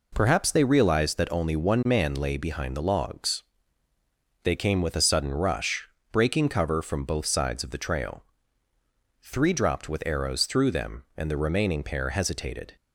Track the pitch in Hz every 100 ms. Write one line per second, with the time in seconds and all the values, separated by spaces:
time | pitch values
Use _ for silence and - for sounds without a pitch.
0 | _ - 110 180 - 165 131 143 98 78
1 | 78 - 85 85 80 78 87 117 123 120
2 | 73 69 71 71 80 76 65 65 85 98
3 | - - - - _ _ _ _ _ _
4 | _ _ _ _ 92 85 104 95 85 80
5 | - 80 71 71 92 - - - - _
6 | _ 110 123 160 147 101 80 80 - 76
7 | 67 78 - - 67 60 67 - - 80
8 | 52 50 _ _ _ _ _ _ _ _
9 | _ _ - 123 165 98 95 67 - 78
10 | 82 73 67 64 - 131 135 82 55 69
11 | - - 78 73 78 90 104 76 - 71
12 | 65 90 90 78 67 64 50 _ _